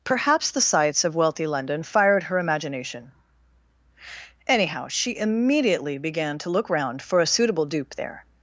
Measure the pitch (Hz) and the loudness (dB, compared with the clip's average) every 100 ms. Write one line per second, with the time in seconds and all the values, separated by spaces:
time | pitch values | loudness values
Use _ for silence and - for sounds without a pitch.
0 | - 254 285 320 - 277 - 165 151 143 | 0 0 2 2 2 0 2 4 2 2
1 | 175 160 165 - 156 143 135 151 156 220 | 0 2 0 0 -4 -4 -4 -6 0 2
2 | 202 196 170 180 170 151 151 135 127 120 | 4 4 2 -2 0 -2 -4 -8 -8 -12
3 | 117 _ _ _ _ _ _ _ _ _ | -16 _ _ _ _ _ _ _ _ _
4 | - - - _ - 240 165 160 131 - | -20 -20 -20 _ 0 2 2 -2 -6 -4
5 | 247 - 214 226 247 294 247 165 143 139 | -4 -2 0 2 2 4 2 0 -2 -6
6 | 160 160 151 147 175 180 - 160 131 131 | -4 -4 -4 -4 -2 -2 0 -2 -2 -6
7 | - 180 160 - 233 170 147 156 135 - | 0 2 2 2 2 2 0 -2 -4 -8
8 | - 120 _ _ | -10 -12 _ _